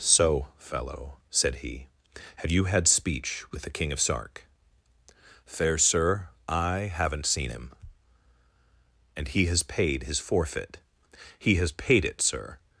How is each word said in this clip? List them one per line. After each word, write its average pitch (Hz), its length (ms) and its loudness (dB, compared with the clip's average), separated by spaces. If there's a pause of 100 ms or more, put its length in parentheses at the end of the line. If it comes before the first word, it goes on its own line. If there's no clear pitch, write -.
"So, 78 440 4 (100)
fellow," 67 600 -8 (100)
said 65 280 0
he, 62 300 -10 (500)
"have - 120 -4
you 90 140 4
had 90 240 2
speech - 640 0
with - 100 -10
the - 80 -10
King 76 220 -4
of 67 80 -4
Sark?" - 480 -4 (1000)
"Fair 80 320 0
sir, 87 520 2 (180)
I 90 440 -2
haven't 78 360 -2
seen 64 240 -2
him." 60 200 -12 (1400)
"And 76 120 -6
he 95 180 2
has 82 160 2
paid 71 420 0
his 76 140 -4
forfeit?" - 600 -2 (580)
"He 104 200 4
has 85 140 2
paid - 320 4
it, - 160 -6
sir!" - 380 -2 (240)